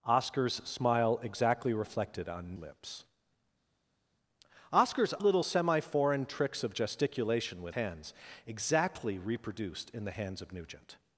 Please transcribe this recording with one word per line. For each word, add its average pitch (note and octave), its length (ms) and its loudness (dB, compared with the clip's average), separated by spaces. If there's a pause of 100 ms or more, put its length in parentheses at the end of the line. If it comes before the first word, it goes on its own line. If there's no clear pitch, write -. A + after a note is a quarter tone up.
Oscar's B2+ 500 2 (120)
smile A#2 540 2
exactly A#2+ 520 2
reflected G#2 540 -4
on F2 300 -8
Lips. - 480 -14 (1700)
Oscar's A3+ 500 4
little F#3+ 200 6
semi E3+ 400 2
foreign C#3+ 460 2
tricks - 360 -2
of A2 120 -4
gesticulation A2+ 880 0
with E2+ 120 -8
hands, F2+ 420 -6 (320)
exactly A#2 720 -2
reproduced G2+ 720 -6
in G#2+ 120 -8
the G2 80 -4
hands F#2+ 300 -6
of F2+ 100 -12
Nugent. - 460 -14 (200)